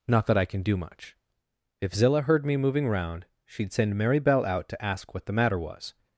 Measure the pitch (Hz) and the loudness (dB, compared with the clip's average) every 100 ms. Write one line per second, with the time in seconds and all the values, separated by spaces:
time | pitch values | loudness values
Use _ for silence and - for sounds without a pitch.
0 | - 117 - 104 92 98 95 98 82 - | 2 2 4 2 2 -2 0 0 -2 -14
1 | - _ _ _ _ _ _ _ 95 98 | -20 _ _ _ _ _ _ _ -6 2
2 | 123 151 139 156 143 139 135 143 135 107 | 4 4 2 0 2 0 0 0 0 0
3 | 85 85 - _ _ - 101 - 107 101 | -2 -8 -14 _ _ -8 -4 0 0 0
4 | 110 147 143 135 98 92 - - 104 92 | 0 2 2 2 0 -4 -4 -8 -6 -6
5 | - 92 - 107 120 92 80 - - _ | -8 -12 -4 0 0 0 -6 -12 -16 _
6 | _ | _